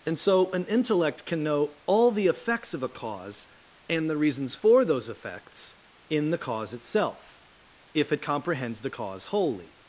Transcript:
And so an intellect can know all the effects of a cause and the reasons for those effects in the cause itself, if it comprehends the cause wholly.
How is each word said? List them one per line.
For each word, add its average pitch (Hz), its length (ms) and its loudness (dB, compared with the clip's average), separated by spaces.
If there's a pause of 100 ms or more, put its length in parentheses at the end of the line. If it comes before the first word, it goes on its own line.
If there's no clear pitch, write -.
And 160 120 0
so 185 340 4
an 180 140 -2
intellect 196 600 0
can 160 180 -2
know 147 300 0 (120)
all 226 260 4
the 202 160 2
effects - 460 0
of 147 80 -4
a 131 80 -4
cause 104 580 -10 (400)
and 160 220 0
the 156 80 -2
reasons 139 380 0
for 240 280 6
those 135 260 0
effects - 680 -8 (340)
in 151 220 0
the 170 60 0
cause 110 360 -6
itself, - 680 -2 (520)
if 147 180 0
it 147 100 -2
comprehends 135 600 -4
the 135 80 -6
cause 95 400 -8
wholly. 135 480 -2 (120)